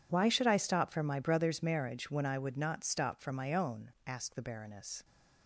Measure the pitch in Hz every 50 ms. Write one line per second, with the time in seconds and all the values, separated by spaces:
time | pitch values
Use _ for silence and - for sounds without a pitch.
0 | _ - 170 180 202 233 - - 254 240 208 196 - - 185 175 143 - - 165
1 | 151 147 139 139 127 165 160 160 165 165 156 - - 165 165 156 135 120 131 131
2 | - - 139 147 143 139 135 135 135 139 123 135 151 156 160 - - - - -
3 | 143 127 - _ - 147 135 131 131 139 156 185 185 135 113 107 110 117 - _
4 | _ - 127 123 - - - - 117 123 113 110 107 104 104 98 - - - -
5 | - _ _ _ _ _ _ _ _